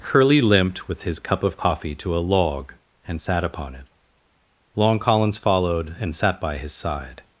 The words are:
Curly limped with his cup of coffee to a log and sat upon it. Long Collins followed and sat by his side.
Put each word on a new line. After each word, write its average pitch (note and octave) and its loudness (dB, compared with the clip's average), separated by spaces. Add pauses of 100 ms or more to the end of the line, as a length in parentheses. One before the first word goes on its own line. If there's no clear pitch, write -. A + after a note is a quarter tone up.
Curly C#3 4
limped F#2+ 2
with - -8
his E2 -4
cup - -2
of F#2 -2
coffee D#2+ -2
to E2+ -4
a E2+ 0
log E2+ 0 (320)
and D#2 -6
sat F2 -2
upon C#2+ -8
it. C2+ -18 (880)
Long G#2+ 4
Collins G#2+ 2
followed E2+ 0
and F2 -4
sat F#2+ 0
by D2 -6
his C2+ -10
side. C#2 -8 (180)